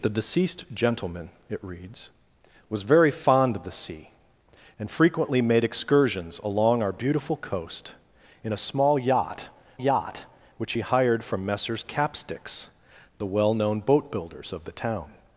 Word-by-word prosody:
'The - - +1
deceased 165 - 0
gentleman,' 95 -7 -2 0.2
it - - -8
reads, 90 -1 -11 0.6
'was 110 -1 -3
very 150 +8 +7
fond 130 -4 +4
of 90 - -15
the 95 - -10
sea, 80 -2 -9 0.7
and 105 - -7
frequently 160 -5 +3
made 115 0 +4
excursions 115 - +1
along 110 +3 +2
our 100 -2 0
beautiful 140 - -2
coast 95 - -7 0.5
in 110 - -5
a 105 - -2
small 140 +7 +3
yacht 130 0 0 0.3
yacht - - -1 0.3
which - - -4
he 115 - -1
hired 120 -1 +2
from 95 -4 -5
Messrs 100 +3 -3
Capsticks, 145 +4 -4 0.5
the 105 - -5
well 105 +2 +2
known 105 -1 0
boat 145 +6 +3
builders 85 0 -8
of - - -10
the - - -12
town. 110 -9 -6
115 Hz, 150 wpm, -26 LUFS, 100-135 Hz, 0.7 s, very